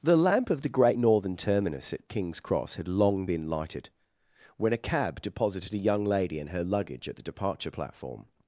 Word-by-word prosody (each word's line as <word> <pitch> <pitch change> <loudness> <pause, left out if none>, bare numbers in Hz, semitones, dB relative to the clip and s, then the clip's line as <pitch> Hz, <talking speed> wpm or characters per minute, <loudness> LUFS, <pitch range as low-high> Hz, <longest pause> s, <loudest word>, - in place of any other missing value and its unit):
The 170 +3 +7
lamp 185 +9 +5
of 145 - +1
the 145 - -2
Great 125 -3 +5
Northern 110 -6 +4
Terminus 90 -5 0
at - - -8
King's 85 -5 -4
Cross - - -2
had - - -7
long 95 0 +3
been 85 -4 -2
lighted, 80 0 -5 0.7
when 110 +1 +2
a - - -1
cab 115 - -2
deposited 95 -1 -3
a 105 - -2
young 105 0 +2
lady 95 -6 +1
and 75 0 -8
her 90 -1 -3
luggage 95 -10 -3
at - - -8
the - - -18
departure - - -4
platform. 65 -1 -10
100 Hz, 200 wpm, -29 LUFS, 85-110 Hz, 0.7 s, The